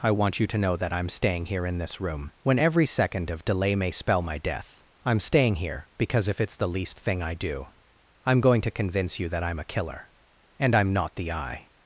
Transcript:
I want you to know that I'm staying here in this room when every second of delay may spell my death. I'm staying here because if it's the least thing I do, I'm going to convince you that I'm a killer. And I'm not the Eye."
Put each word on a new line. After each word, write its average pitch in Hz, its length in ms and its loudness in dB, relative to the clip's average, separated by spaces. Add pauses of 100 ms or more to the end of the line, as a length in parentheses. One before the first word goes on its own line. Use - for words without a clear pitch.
I 117 80 2
want 101 280 2
you 110 80 2
to 110 100 -2
know 95 200 2
that 90 140 -4
I'm 87 180 -2
staying 87 360 0
here 90 200 -4
in 90 120 -2
this 85 240 -6
room 76 300 -4 (100)
when 135 160 2
every 160 300 4
second 90 420 0
of 82 160 -8
delay 101 300 2
may 92 160 0
spell 92 320 0
my 78 160 -6
death. - 440 -8 (220)
I'm 117 140 2
staying 123 360 4
here 78 320 -6 (100)
because 104 300 0
if 104 140 -2
it's 107 140 -2
the 104 120 -2
least 90 320 -4
thing 92 220 -2
I 82 140 -4
do, 73 320 -6 (580)
I'm 127 160 4
going 123 200 6
to 113 100 -2
convince 95 480 -2
you 87 100 -2
that 85 140 -2
I'm 85 160 -2
a 76 40 -8
killer. 76 460 -6 (500)
And 127 160 2
I'm 98 180 4
not 95 220 -2
the 82 160 -6
Eye." 69 360 -8 (180)